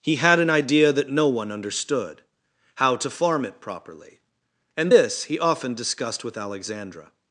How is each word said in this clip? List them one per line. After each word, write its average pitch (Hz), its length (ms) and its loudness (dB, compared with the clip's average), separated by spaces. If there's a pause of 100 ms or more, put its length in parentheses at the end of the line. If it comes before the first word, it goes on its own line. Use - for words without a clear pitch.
He 156 140 0
had 170 240 4
an 165 100 2
idea 151 420 4
that 135 180 0
no 147 180 2
one 110 240 -2
understood 104 680 -6 (540)
how 127 200 2
to 127 140 -6
farm 160 360 -2
it 95 160 -12
properly, 85 580 -16 (560)
and 165 160 0
this 165 380 4
he 156 140 -6
often 156 360 -2
discussed 117 480 -6
with 117 140 -10
Alexandra. 101 720 -12 (200)